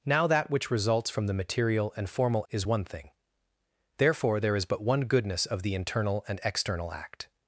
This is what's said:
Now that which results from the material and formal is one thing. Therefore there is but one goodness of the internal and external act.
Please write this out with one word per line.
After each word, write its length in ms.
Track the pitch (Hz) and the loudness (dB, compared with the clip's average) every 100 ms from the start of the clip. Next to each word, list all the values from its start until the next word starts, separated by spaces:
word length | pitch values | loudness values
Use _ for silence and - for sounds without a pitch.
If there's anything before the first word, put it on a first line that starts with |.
Now 220 | 139 147 165 | 2 2 4
that 220 | 156 151 | 2 2
which 220 | 139 - | -2 0
results 380 | 117 101 113 - | 0 2 2 0
from 180 | - 101 | -2 0
the 60 | |
material 600 | 98 92 - 117 110 104 | 0 -2 0 2 2 0
and 140 | - 98 | -4 -4
formal 360 | - 123 113 - | 0 2 0 -2
is 160 | 107 | -4
one 200 | 92 113 | 0 -2
thing. 260 | 90 78 69 _ _ _ _ _ _ _ _ - | -2 -10 -14 _ _ _ _ _ _ _ _ 2
Therefore 420 | 143 156 123 107 | 2 4 0 2
there 160 | 107 104 | 2 0
is 100 | 95 | 0
but 160 | 95 | -2
one 200 | 107 135 | 0 0
goodness 440 | 123 131 101 92 - | 2 2 2 -4 -2
of 160 | 98 | -2
the 120 | 101 | -2
internal 500 | 95 92 117 104 101 - | -2 -2 -2 0 -2 -4
and 120 | 101 | -4
external 480 | 110 - - 87 85 | -4 -4 -4 -4 -4
act. 360 | 80 76 - - _ | -8 -12 -16 -20 _